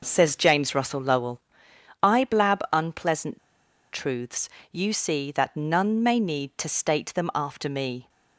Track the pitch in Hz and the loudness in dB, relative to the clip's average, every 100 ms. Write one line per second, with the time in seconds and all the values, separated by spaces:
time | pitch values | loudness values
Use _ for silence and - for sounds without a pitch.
0 | - - 160 - 170 147 139 139 131 139 | 0 2 2 4 4 4 2 -2 -2 -4
1 | 131 127 123 120 _ _ - - - - | 0 0 0 -8 _ _ -20 -20 -20 0
2 | 196 233 262 220 202 202 - 156 165 - | 4 4 2 2 4 2 0 -2 -2 -2
3 | 175 160 156 - _ _ _ _ _ - | -2 -2 -4 -10 _ _ _ _ _ -6
4 | 147 123 120 - - - - 151 202 214 | -4 -4 -6 -8 -10 -14 -12 -4 -2 -2
5 | - 151 139 139 131 151 151 170 208 220 | -2 -2 -2 0 0 -2 0 2 2 2
6 | 240 240 190 147 139 - 156 - - 151 | 2 2 0 -2 -6 -8 -6 -4 0 0
7 | - - 170 - 143 - 143 139 131 123 | 0 -4 -2 -2 -4 -6 -6 -4 -4 -6
8 | - _ _ | -12 _ _